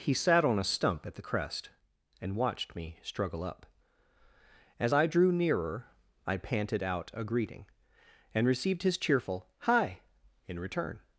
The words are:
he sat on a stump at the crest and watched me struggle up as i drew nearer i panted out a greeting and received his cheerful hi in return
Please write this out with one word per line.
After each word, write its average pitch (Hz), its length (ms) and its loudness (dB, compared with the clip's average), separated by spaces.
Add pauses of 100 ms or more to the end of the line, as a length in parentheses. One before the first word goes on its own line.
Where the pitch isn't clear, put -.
he 139 140 0
sat 170 280 4
on 120 140 4
a 98 60 2
stump 92 420 0
at 104 80 -8
the - 80 -12
crest - 480 -4 (500)
and 95 160 -4
watched 117 400 -4
me 82 280 -8
struggle 85 400 -4
up - 240 -10 (1120)
as 120 160 2
i 151 120 6
drew 175 240 4
nearer 127 580 0 (380)
i 95 120 -2
panted 104 440 -2
out 90 300 -4
a 113 140 -6
greeting 113 400 -4 (680)
and 113 140 4
received 175 360 0
his 185 120 2
cheerful 110 540 -2 (100)
hi 208 400 2 (460)
in 87 120 -6
return 107 420 -6 (180)